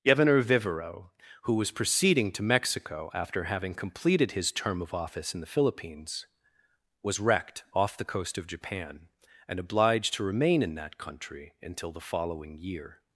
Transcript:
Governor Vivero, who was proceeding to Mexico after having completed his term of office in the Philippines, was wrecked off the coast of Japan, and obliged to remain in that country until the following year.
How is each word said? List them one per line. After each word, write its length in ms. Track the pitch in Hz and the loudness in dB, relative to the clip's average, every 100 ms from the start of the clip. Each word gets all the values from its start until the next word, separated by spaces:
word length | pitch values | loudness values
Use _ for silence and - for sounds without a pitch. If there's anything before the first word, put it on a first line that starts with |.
Governor 380 | 135 135 151 139 | 6 6 8 6
Vivero, 720 | 117 127 104 80 82 92 90 _ - - | 6 4 4 -4 -6 -12 -16 _ -20 -8
who 100 | - | 0
was 160 | 110 104 | 0 0
proceeding 640 | - 110 - 190 151 101 | -2 0 4 4 4 2
to 100 | - | -2
Mexico 680 | 104 123 - - - 78 80 | 2 2 2 -4 -6 -10 -6
after 300 | 87 87 98 | -6 -4 -4
having 320 | 90 98 95 | -4 -4 -4
completed 560 | 90 98 - 170 185 120 | -6 -8 -2 2 4 2
his 200 | 98 87 | 0 -2
term 300 | - 110 90 | -2 -2 -2
of 140 | 85 | -4
office 400 | 90 80 87 78 | -4 -6 -6 -8
in 60 | 90 | -8
the 120 | 80 | -4
Philippines, 720 | - 139 - 82 76 80 - - _ _ _ _ _ _ _ | 2 2 0 -14 -14 -12 -12 -12 _ _ _ _ _ _ _
was 160 | 101 95 | -4 0
wrecked 440 | 110 107 - - - | 4 4 2 -16 -4
off 220 | 92 101 - | 0 0 0
the 80 | |
coast 340 | - 98 87 - | -6 -4 -4 -8
of 80 | 85 | -10
Japan, 600 | 85 - 98 78 73 82 _ _ - - | -12 -8 -8 -8 -14 -20 _ _ -20 -8
and 120 | 90 | -8
obliged 560 | 87 107 110 113 104 | -2 4 4 4 -2
to 80 | - | -2
remain 400 | 101 107 160 170 | -2 2 4 4
in 100 | 98 | 2
that 240 | 78 76 - | -4 -10 -12
country 560 | - 76 - 71 73 _ | -12 -12 -14 -14 -16 _
until 300 | - 87 85 | -12 -8 -8
the 100 | 82 | -10
following 560 | - 90 85 82 76 78 | -4 -2 -2 -4 -10 -10
year. 440 | 90 87 71 - _ | -8 -8 -10 -20 _